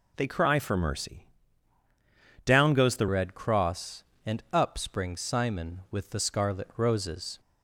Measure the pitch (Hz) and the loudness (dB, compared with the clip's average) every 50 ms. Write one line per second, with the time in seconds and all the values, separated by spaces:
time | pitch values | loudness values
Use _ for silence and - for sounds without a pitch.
0 | _ _ _ - 139 131 - - 175 143 147 143 - - 107 90 85 76 69 - | _ _ _ -4 -4 -4 0 2 2 4 4 2 2 0 0 0 2 0 -2 -4
1 | - - - - - _ _ _ _ _ _ _ _ _ _ _ _ _ _ _ | -8 -12 -14 -18 -20 _ _ _ _ _ _ _ _ _ _ _ _ _ _ _
2 | _ _ _ _ _ - _ - _ - 127 135 143 151 147 131 127 123 - - | _ _ _ _ _ -20 _ -6 _ 6 6 6 8 6 6 6 4 4 4 2
3 | 113 92 95 95 92 92 - - - - 110 104 90 85 87 - - - - - | 0 2 2 0 0 -2 -6 -8 -2 0 2 2 2 0 -2 -4 -10 -14 -16 -18
4 | _ _ _ _ _ 110 110 113 - _ - 170 139 - - - - - - 107 | _ _ _ _ _ -6 -6 -6 -6 _ 0 0 0 0 -2 -10 -10 -6 -6 -6
5 | 92 90 90 - - - - 120 120 120 104 90 82 82 87 92 95 _ - 101 | -6 -4 -6 -8 -6 -4 -2 -2 -2 -2 -2 -4 -6 -8 -10 -12 -12 _ -8 -8
6 | - - - 104 - - - 110 101 101 98 92 - - - - 117 120 113 107 | -8 -6 -6 -6 -6 -2 -2 0 0 0 -2 -4 -8 -10 -4 0 0 2 2 0
7 | 92 90 82 90 - - - - _ _ _ _ | -2 -6 -8 -10 -10 -14 -14 -16 _ _ _ _